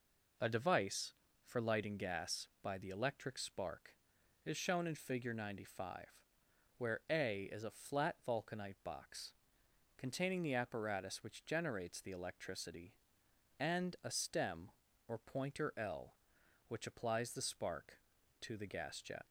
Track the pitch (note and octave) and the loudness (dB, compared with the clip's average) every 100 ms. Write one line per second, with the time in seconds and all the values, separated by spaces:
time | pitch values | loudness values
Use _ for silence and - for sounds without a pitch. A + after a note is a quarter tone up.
0 | _ _ _ _ A2+ A2+ D3+ E3 G2 - | _ _ _ _ 2 4 8 6 6 0
1 | - - _ _ - B2 A2+ A2 G#2 G2+ | -4 -8 _ _ -4 0 4 4 2 -2
2 | G2 E2+ F2 - - _ G#2 F#2+ F#2+ F#2+ | 0 0 0 -4 -4 _ -4 -2 -4 0
3 | C3 - C#3 - - - F2+ - - - | 0 0 -6 -4 -6 -2 -2 -4 -14 -20
4 | _ _ _ _ - D#3 - F3 E3+ D3+ | _ _ _ _ -4 -2 2 2 2 -2
5 | - B2+ A#2+ A2+ G#2 G2 G2 - F#2 - | -2 0 0 -2 -2 -4 -8 -6 -4 -4
6 | - - _ _ _ _ _ _ A#2+ A2 | -10 -18 _ _ _ _ _ _ 0 0
7 | - D#3+ B2+ G2 G2 G#2 A2 - - C#3+ | 2 2 4 0 -2 -4 -6 -8 0 2
8 | D#3+ - - A2+ - A2 G2+ G2 F2 C#2 | 2 2 0 0 0 -6 -6 -6 -6 -6
9 | - - - - _ _ _ _ _ - | -10 -12 -12 -14 _ _ _ _ _ -6
10 | C3 - F#3 F#3 D#3+ B2 B2 A#2 G#2+ G2 | -4 2 2 4 4 2 2 0 2 0
11 | F#2+ - A2 - - D#3 E3+ G#2 F2 - | 0 -6 -8 -10 -2 0 2 0 -4 -6
12 | G2 F#2 F2+ - - F#2 - E2+ F2+ - | -6 -4 -4 -4 -8 -6 -6 -8 -12 -18
13 | _ _ _ _ _ - D3+ F3 F3+ - | _ _ _ _ _ 0 2 4 2 -2
14 | - - - E3+ A#2 E2 G2+ - _ _ | -2 -2 2 2 2 0 -8 -16 _ _
15 | - A2+ - C3+ C3+ - D3+ - G#2+ D2 | -6 -6 -2 -2 -2 0 -2 0 -2 -2
16 | B1 _ _ _ - _ _ A#2 - - | -6 _ _ _ -20 _ _ -6 -6 -2
17 | A#2 A2+ A#2+ C3+ - - G2 D2+ - - | 2 2 2 -2 -4 0 0 0 -6 -20
18 | _ _ _ _ - G#2+ G2+ F2 D2 - | _ _ _ _ -8 -6 -2 -2 -2 -6
19 | - - - | -8 -8 -8